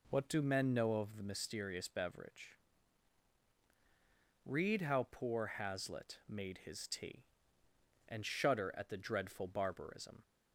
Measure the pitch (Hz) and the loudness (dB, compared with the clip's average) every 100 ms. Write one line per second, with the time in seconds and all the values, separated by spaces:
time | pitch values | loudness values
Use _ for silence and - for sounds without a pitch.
0 | - 139 - 156 143 135 131 120 113 110 | 0 0 2 2 4 4 6 6 6 4
1 | 107 107 101 98 - 110 98 90 - - | 0 -4 -6 -4 -4 -2 -2 -2 -4 -2
2 | 90 - - - - - _ _ _ _ | -2 -4 -14 -14 -18 -18 _ _ _ _
3 | _ _ _ _ _ _ _ _ _ _ | _ _ _ _ _ _ _ _ _ _
4 | _ _ _ _ - 139 190 214 147 135 | _ _ _ _ -2 0 2 2 4 2
5 | 120 - 123 117 107 - 101 95 - 92 | 2 -4 0 0 0 -2 -4 -4 -6 -8
6 | - - - 104 95 92 - 98 - - | -10 -16 -10 -6 -6 -8 -10 -10 -8 -6
7 | - - _ _ _ _ _ _ _ _ | -8 -10 _ _ _ _ _ _ _ _
8 | - 113 101 - 147 117 95 - 101 98 | -10 -6 -4 4 6 6 2 -4 -6 -6
9 | 95 104 95 - 95 101 95 87 76 - | 0 0 0 -4 -4 0 0 -2 -10 -10
10 | - - _ _ _ | -14 -14 _ _ _